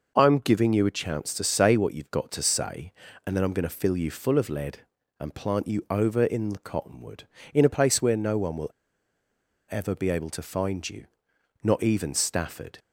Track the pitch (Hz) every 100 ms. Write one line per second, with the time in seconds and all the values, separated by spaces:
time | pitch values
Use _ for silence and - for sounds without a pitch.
0 | _ - 139 143 - 107 117 107 101 -
1 | - 76 - - - - 104 117 98 76
2 | 73 - - - - - 58 - 82 _
3 | - - - 95 95 92 85 - 98 92
4 | 82 - - 143 113 73 71 - _ _
5 | _ _ 76 - 104 101 - 104 - 101
6 | 110 113 120 117 107 101 - 82 - 62
7 | 57 - - - - 147 143 - 139 -
8 | 123 110 107 107 92 80 76 _ _ _
9 | _ _ _ _ _ _ _ 107 101 92
10 | 95 85 78 - - 95 98 95 - 104
11 | - _ _ _ _ _ 107 - 113 107
12 | 76 69 - 87 80 - 50 - _